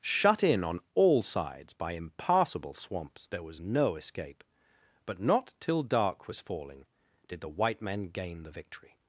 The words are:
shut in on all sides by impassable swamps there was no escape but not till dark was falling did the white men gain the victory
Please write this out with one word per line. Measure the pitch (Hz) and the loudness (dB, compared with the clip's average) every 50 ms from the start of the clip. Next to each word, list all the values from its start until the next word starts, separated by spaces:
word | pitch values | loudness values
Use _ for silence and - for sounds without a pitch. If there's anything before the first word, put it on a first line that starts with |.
shut | - - - - - 202 214 208 208 | -4 -2 -2 6 6 6 6 6 4
in | 175 127 95 90 | 4 4 4 2
on | 82 87 87 _ _ _ | -2 -4 -4 _ _ _
all | - 196 185 156 120 | 6 6 8 6 4
sides | 104 - - 98 82 71 65 67 67 - - | 2 0 -2 -2 -2 -2 -6 -12 -16 -18 -8
by | _ 85 82 85 | _ -4 -4 -4
impassable | 82 85 80 _ - - - 180 190 180 - - 80 73 73 - | -6 -8 -10 _ -6 2 4 4 4 4 2 -2 -8 -8 -8 -12
swamps | - - - 101 87 78 71 _ - - _ | -12 -12 -6 -6 -6 -6 -8 _ -20 -12 _
there | - 90 85 | -8 -8 -8
was | 80 80 78 | -10 -12 -10
no | 85 95 113 143 147 110 82 | -6 -2 2 2 2 2 0
escape | 76 - - _ - 80 71 69 _ - _ _ _ _ _ _ _ _ _ _ _ _ | -4 -10 -10 _ -8 -10 -10 -12 _ -20 _ _ _ _ _ _ _ _ _ _ _ _
but | - 101 90 | -10 -8 -2
not | 98 131 196 254 254 - - _ | 2 2 2 2 0 -4 -18 _
till | - - 165 160 147 | -4 -2 -2 -2 0
dark | 117 131 117 104 95 - - - | 2 2 2 2 2 -2 -4 -12
was | - - - | -12 -12 -12
falling | - - 95 80 73 69 69 69 67 _ _ _ _ _ _ _ _ | -8 -8 -8 -8 -8 -10 -14 -18 -20 _ _ _ _ _ _ _ _
did | - 90 82 | -14 -12 -10
the | 82 78 | -10 -10
white | 78 85 107 113 113 - | -2 0 0 0 0 -4
men | 110 98 98 104 101 87 | -6 -6 -4 -4 -6 -6
gain | 85 104 92 87 85 82 80 | -8 -8 -8 -8 -10 -10 -12
the | 78 | -12
victory | 78 85 78 _ - - - - _ _ _ | -14 -14 -14 _ -18 -18 -18 -20 _ _ _